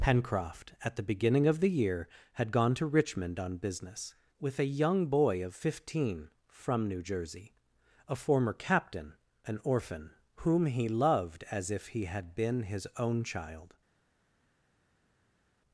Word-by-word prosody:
Pencroft 105 -10 +1
at - - -3
the - - -4
beginning 115 +7 +4
of 155 0 +5
the 195 - +5
year 95 - 0 0.3
had 120 -3 -2
gone 120 +2 +5
to 145 +5 0
Richmond 100 - +1
on 90 -1 -5
business, 95 +1 -7 0.2
with 140 -1 -4
a 145 - +4
young 155 +7 +3
boy 140 - +3
of 90 - -9
fifteen 130 - -3 0.2
from 115 -4 -2
New 90 -3 -5
Jersey, 90 +2 -7 0.5
a - - -2
former 130 -7 +3
captain, 75 -4 0 0.3
an 110 -1 -5
orphan, 110 - -1 0.4
whom 170 0 +5
he 125 -4 0
loved 110 - +2
as 100 -3 -3
if 105 -2 -4
he 115 -4 -4
had 90 -1 -7
been 115 +4 0
his 100 -2 -6
own 115 -1 0
child. 80 -7 -9
110 Hz, 145 wpm, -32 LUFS, 90-135 Hz, 0.5 s, of